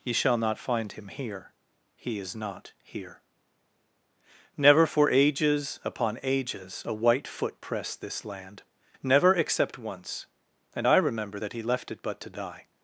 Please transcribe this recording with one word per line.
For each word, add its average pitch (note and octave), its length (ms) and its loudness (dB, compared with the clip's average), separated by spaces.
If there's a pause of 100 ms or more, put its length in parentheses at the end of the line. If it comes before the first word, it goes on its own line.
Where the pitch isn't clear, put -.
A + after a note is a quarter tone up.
Ye A#2+ 100 -4
shall B2 240 2
not A2 200 0
find A2+ 340 -2
him G2+ 180 -14
here. G#2 440 -8 (420)
He A2+ 240 -4
is F#2+ 160 -8
not G#2+ 460 -8
here. F#2 400 -12 (1300)
Never D3 300 8
for D3 240 4
ages D3 760 2
upon A2+ 380 -2
ages C3 640 -4
a A#2 80 -4
white A#2+ 340 2
foot - 320 -6
pressed - 400 -6
this - 240 -10
land; G2 380 -12 (400)
never C#3+ 320 6
except D#3 440 0
once, G2 480 -10 (480)
and A#2+ 140 0
I C3+ 120 6
remember A2 420 -2
that G2+ 160 -4
he A#2 100 -6
left B2 280 -2
it A2 120 -8
but G#2 180 -6
to - 80 -12
die. F#2+ 380 -10 (180)